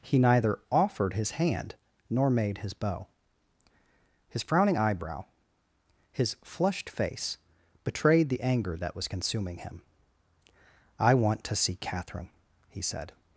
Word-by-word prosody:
He 135 Hz, -, +2 dB
neither 120 Hz, -4 st, +5 dB
offered 100 Hz, -, +2 dB
his 105 Hz, +1 st, -1 dB
hand 165 Hz, +1 st, -1 dB, 0.3 s
nor 130 Hz, +4 st, +3 dB
made 105 Hz, -5 st, +1 dB
his 105 Hz, -3 st, -7 dB
bow. 100 Hz, -2 st, -5 dB, 1.2 s
His 120 Hz, -, -4 dB
frowning 185 Hz, -, +3 dB
eyebrow, 105 Hz, -5 st, -2 dB, 0.9 s
his 125 Hz, -1 st, -1 dB
flushed 190 Hz, +3 st, -2 dB
face, -, -, -3 dB, 0.5 s
betrayed 155 Hz, -1 st, +4 dB
the 125 Hz, -1 st, -2 dB
anger 120 Hz, -9 st, 0 dB
that 90 Hz, -1 st, -6 dB
was 95 Hz, -, -3 dB
consuming 95 Hz, -1 st, -3 dB
him. -, -, -13 dB, 1.2 s
"I 120 Hz, +3 st, +7 dB
want 110 Hz, -3 st, +2 dB
to 110 Hz, -, -3 dB
see 90 Hz, -2 st, +3 dB
Catherine," 90 Hz, -1 st, -8 dB, 0.4 s
he -, -, -11 dB
said. -, -, -4 dB
110 Hz, 130 wpm, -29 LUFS, 95-130 Hz, 1.2 s, I